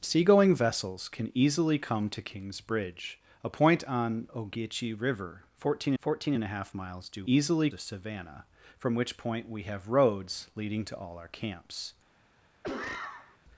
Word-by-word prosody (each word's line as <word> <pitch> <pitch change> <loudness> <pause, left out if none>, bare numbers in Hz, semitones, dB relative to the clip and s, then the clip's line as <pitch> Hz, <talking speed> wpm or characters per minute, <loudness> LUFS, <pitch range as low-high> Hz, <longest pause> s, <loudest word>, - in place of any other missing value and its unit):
Seagoing 190 +3 +8
vessels 105 - 0
can 110 -2 -6
easily 150 +4 +4
come 110 -6 -2
to - - -8
King's 100 -2 -9
Bridge, 100 -5 -5 0.2
a - - -5
point 160 +3 +6
on 115 -3 -2
Ogeechee 110 0 -5
River, 100 -9 -3 0.2
fourteen 145 -1 0
fourteen 150 -1 -1
and 120 -5 +1
a 105 - -4
half 100 0 -7
miles 90 -1 -10
due 100 -3 -11
easily 150 +4 +4
of - - -11
Savannah, 95 - -9 0.3
from 125 -3 -1
which 125 +1 -1
point 115 -1 -5
we 110 -2 -8
have 100 0 -9
roads 95 -9 +3
leading 105 0 -4
to - - -9
all 85 0 -12
our 85 0 -15
camps. 100 -7 -8
110 Hz, 150 wpm, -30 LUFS, 100-130 Hz, 0.3 s, Seagoing